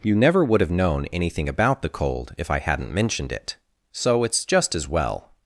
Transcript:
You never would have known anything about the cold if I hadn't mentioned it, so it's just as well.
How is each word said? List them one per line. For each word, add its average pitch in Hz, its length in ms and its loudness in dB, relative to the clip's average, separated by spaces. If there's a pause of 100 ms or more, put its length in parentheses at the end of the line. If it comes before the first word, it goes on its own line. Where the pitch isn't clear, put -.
You 107 120 2
never 165 280 6
would 110 180 4
have 85 100 2
known 87 360 2
anything 85 400 -4
about 110 340 0
the 80 80 -4
cold 64 480 -4
if - 120 -6
I 71 100 0
hadn't 65 340 -2
mentioned 87 380 -2
it, - 260 -10 (340)
so 120 320 0
it's - 220 -2
just - 280 2
as 78 140 -4
well. 65 440 -4 (140)